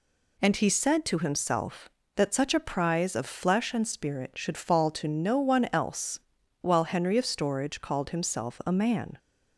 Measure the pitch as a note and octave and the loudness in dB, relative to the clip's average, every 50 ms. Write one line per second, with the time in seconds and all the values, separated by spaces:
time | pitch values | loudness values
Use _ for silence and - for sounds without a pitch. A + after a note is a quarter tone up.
0 | _ _ _ _ _ _ _ _ - G3+ G3+ - A3 G3+ - - - C#4 D#4 E4 | _ _ _ _ _ _ _ _ 2 2 4 4 2 2 2 2 2 2 2 2
1 | D#4 - G3+ D#3+ E3+ D3 C#3+ - - - B2 A2 - - - - - - _ _ | 2 0 -2 0 0 0 -2 -2 0 0 0 0 0 -4 -8 -12 -20 -20 _ _
2 | _ _ _ - G3+ - - - C4+ C4+ - D#4 D#4+ - - G3 E3+ E3+ E3 E3 | _ _ _ 2 2 2 4 0 2 2 2 -2 0 -2 -2 0 0 2 2 2
3 | F3 F#3+ - A2+ - - - - - F3+ F#3+ A3+ A#3 - - A#3 G#3+ - - - | 0 0 -2 -4 -6 -6 -10 -2 2 2 2 2 0 -2 -2 -2 -2 -2 -4 -6
4 | - D3 C#3+ C3+ B2+ - _ - - - D#3 - - - F3+ E3 D#3+ D#3 D#3 - | -6 -6 -4 -6 -8 -8 _ -6 -6 -6 -6 -6 0 2 4 4 4 2 -2 -2
5 | - D3+ D3+ D#3 E3 G3 B3 C#4+ C#4 C4 C4 B3+ A#3+ - - E3 C3 - - - | -4 -2 -2 0 0 0 0 0 2 2 4 2 2 2 0 -2 -2 -2 -6 -8
6 | - - - - _ _ _ _ _ _ _ _ - F3 F3 E3 E3 - - F3 | -8 -8 -8 -10 _ _ _ _ _ _ _ _ 0 2 4 4 2 2 -2 0
7 | F3 F3+ G3+ A#3+ B3 - - - D#3 C#3+ C#3 C3+ C#3 D#3 - - - - D3 C#3 | 0 2 2 2 0 0 -4 -2 -2 -2 -2 -2 -4 -4 -6 -10 -4 -2 -2 -2
8 | C#3 - - E3+ F3 - - - A2+ A#2+ - - - F3 F3+ F#3 G#3 A#3+ A#3 D#3+ | -2 -2 -4 -4 -4 -4 -4 -4 -6 -6 -10 -6 -2 0 2 2 2 2 0 0
9 | A2 - - - _ _ _ _ _ _ _ | -2 -6 -12 -18 _ _ _ _ _ _ _